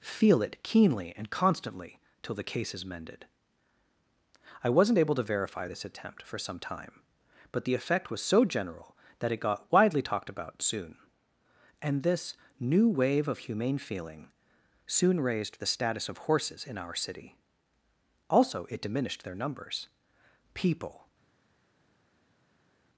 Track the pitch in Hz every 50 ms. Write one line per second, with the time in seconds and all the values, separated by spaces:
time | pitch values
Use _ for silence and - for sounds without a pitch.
0 | - - - - 220 214 175 120 104 95 - _ - - - 220 220 185 127 101
1 | 87 82 - - 107 - - - 180 190 175 - - 113 90 92 85 - - _
2 | _ _ _ _ - - 110 101 101 - - 123 110 - - 92 90 92 90 85
3 | 82 82 - _ - _ _ _ _ _ _ _ _ _ _ _ _ _ _ _
4 | _ _ _ _ _ _ _ _ _ - - - - 123 123 156 202 214 240 185
5 | 156 147 147 131 113 104 107 101 95 - - - 92 90 90 - - 98 - -
6 | - 101 - - - - - 104 - - 92 87 - - 90 82 - - _ -
7 | _ _ _ _ _ _ _ - - _ - 123 - 127 127 123 - - 170 185
8 | - - 117 101 - - 175 214 254 180 - 113 95 87 82 85 - - _ _
9 | - - _ _ 117 117 117 110 - 110 101 - - _ - 185 214 208 160 143
10 | 127 - - 101 - - 101 90 85 - _ - - - - 107 87 80 - _
11 | _ _ _ _ _ _ _ _ _ _ _ _ _ _ _ _ - 147 143 139
12 | 135 170 180 165 - - - _ _ _ _ _ 120 123 156 196 226 233 190 135
13 | 127 135 143 147 147 147 117 - - - 110 107 117 131 139 139 - - 104 92
14 | 82 80 78 78 - - _ _ _ _ _ _ _ _ _ _ _ - - -
15 | 180 180 185 170 135 127 117 110 104 - - _ - - - - 123 113 110 107
16 | - - 95 - - - 156 151 151 - 147 - - 143 117 98 87 87 87 -
17 | - - 90 - - - _ _ _ _ _ _ _ _ _ _ _ _ _ _
18 | _ _ _ _ _ _ - 220 254 - - 95 87 - 117 - - 101 110 139
19 | 127 95 - - - 98 90 95 120 151 135 - - - - - - _ _ _
20 | _ _ _ _ _ _ _ _ _ _ _ - - 180 151 - - 82 - -
21 | _ _ _ _ _ _ _ _ _ _ _ _ _ _ _ _ _ _ _ _
22 | _ _ _ _ _ _ _ _ _ _ _ _ _ _ _ _ _ _ _